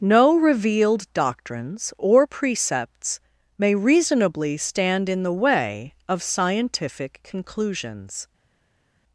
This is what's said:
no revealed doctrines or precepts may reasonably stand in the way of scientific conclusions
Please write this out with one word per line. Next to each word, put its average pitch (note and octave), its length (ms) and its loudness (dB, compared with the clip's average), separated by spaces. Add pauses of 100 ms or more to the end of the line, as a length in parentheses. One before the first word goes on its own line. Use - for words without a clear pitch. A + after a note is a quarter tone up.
no A#3 320 6
revealed A3 760 2
doctrines B2+ 800 -6
or B3 300 4
precepts - 920 -4 (400)
may G3+ 160 2
reasonably G3+ 840 2
stand F#3 500 -2
in F#3 140 -2
the F3+ 120 -2
way D3 600 -2 (160)
of F3+ 140 -2
scientific F#3 960 -4
conclusions E3 1040 -8 (880)